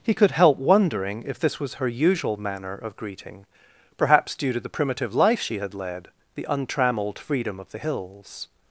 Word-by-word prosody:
He 225 - +1
could 205 -2 +5
help 155 -1 +6
wondering 135 - +2
if 135 - -7
this 155 -3 0
was 140 -3 -5
her 130 -2 -2
usual 135 - +1
manner 100 -2 -6
of 105 +1 -10
greeting 100 -1 -12 0.6
perhaps - - +5
due 135 - -2
to 120 - -2
the - - -9
primitive 130 -6 -3
life 225 +3 +4
she 110 - -3
had 100 0 -7
led 90 -2 -8 0.3
the - - -8
untrammeled 125 -7 -1
freedom 115 -9 -4
of 95 - -14
the - - -10
hills. 100 -10 -7
120 Hz, 185 wpm, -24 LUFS, 100-145 Hz, 0.6 s, help